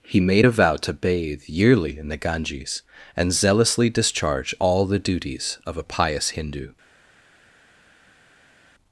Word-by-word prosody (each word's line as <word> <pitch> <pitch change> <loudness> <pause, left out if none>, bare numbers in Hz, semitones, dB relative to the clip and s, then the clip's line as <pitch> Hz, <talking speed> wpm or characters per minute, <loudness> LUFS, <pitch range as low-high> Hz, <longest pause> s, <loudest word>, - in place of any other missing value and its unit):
He 105 - +1
made 95 +5 +5
a 125 - +8
vow 115 -3 +4
to - - -4
bathe 80 -2 -3
yearly 85 - +3
in 75 -1 -12
the 80 - -6
Ganges, 80 -3 -5 0.3
and 90 +1 0
zealously 110 +6 +4
discharge 115 0 -1
all 95 +1 +2
the 100 +1 -1
duties 75 -9 -4
of - - -9
a - - -7
pious - - -1
Hindu. 70 -4 -10
90 Hz, 135 wpm, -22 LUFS, 75-100 Hz, 0.3 s, a